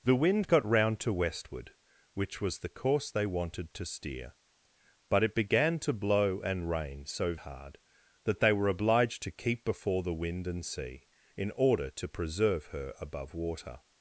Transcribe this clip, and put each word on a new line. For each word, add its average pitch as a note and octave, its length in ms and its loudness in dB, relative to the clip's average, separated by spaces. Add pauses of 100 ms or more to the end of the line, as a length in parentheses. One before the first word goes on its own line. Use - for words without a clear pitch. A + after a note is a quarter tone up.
The B2+ 120 6
wind F#3 320 2
got D#3 180 4
round A2 360 4
to A2 120 0
westward, E2+ 600 -4 (420)
which - 260 -4
was F#2+ 180 -4
the - 140 -8
course C#3 380 -2
they G#2 160 0
wanted F2 480 -4
to F2 100 -8
steer; B1+ 480 -8 (800)
but G2+ 100 4
it A2 180 0
began B2+ 380 2
to D3+ 160 -2
blow G2+ 480 2
and F#2+ 260 -2
rain D2 380 -4
so F2 300 -4
hard, C#2 420 -14 (460)
that G#2 160 0
they A2 120 6
were G2+ 200 4
obliged A2 500 2
to - 220 -8
keep A#2+ 200 -2
before F#2+ 380 0
the E2+ 160 -2
wind E2+ 300 -2
and F2 180 -6
sea, B1+ 400 -8 (300)
in G2+ 160 -4
order G#2+ 400 2
to - 160 -8
preserve F2 640 0
her C2+ 280 -8
above D2 360 -10
water. E2 460 -6 (200)